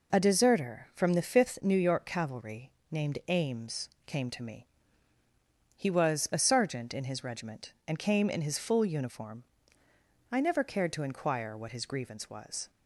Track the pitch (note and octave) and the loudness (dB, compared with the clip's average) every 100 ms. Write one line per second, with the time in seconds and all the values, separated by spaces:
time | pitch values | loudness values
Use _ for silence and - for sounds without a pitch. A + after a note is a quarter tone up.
0 | _ G3 G3+ F#3+ B3 A3 B2 A2 - - | _ 4 6 6 6 6 2 -8 -16 0
1 | F3+ F3 - B3 B3 - G3 F#3+ F3 E3+ | 2 4 4 4 4 0 2 4 4 2
2 | - F3+ D3+ B2+ A2 A2 C3 _ _ D#3+ | -2 -4 -2 -4 -10 -12 -14 _ _ -4
3 | D3 C#3 - F3+ D3 A#2 A2+ - - _ | -2 -4 0 0 0 -4 -6 -10 -10 _
4 | - D3 B2 - A#2 G#2+ - _ _ _ | -8 -4 -4 -6 -10 -12 -20 _ _ _
5 | _ _ _ _ _ _ _ _ G3 F3 | _ _ _ _ _ _ _ _ 0 4
6 | D#3+ D3+ - - - C4 G#3 A#2+ A#2+ C3 | 4 2 -2 0 4 4 2 -2 -6 -6
7 | C3 C3 B2+ A#2 A2 A2 - _ - D#3 | -4 -6 -6 -8 -10 -12 -18 _ -6 -2
8 | G3+ G#3 G#3 - D3+ C#3+ - A3+ G#3+ D#3 | 2 2 2 0 -2 -4 0 2 2 0
9 | B2 - A2 A2+ - _ _ _ _ _ | -4 -8 -12 -12 -18 _ _ _ _ _
10 | _ _ _ B3 D#4+ E4+ C4+ G3+ F3 D#3 | _ _ _ 0 2 0 -2 0 -2 -2
11 | C#3 B2+ D#3 B2 A2 G#2+ A2+ A#2+ - C#3 | -6 -2 -2 -2 -4 -8 -10 -8 -6 -6
12 | A#2+ G#2+ - A2 - - - _ | -6 -10 -12 -12 -10 -10 -10 _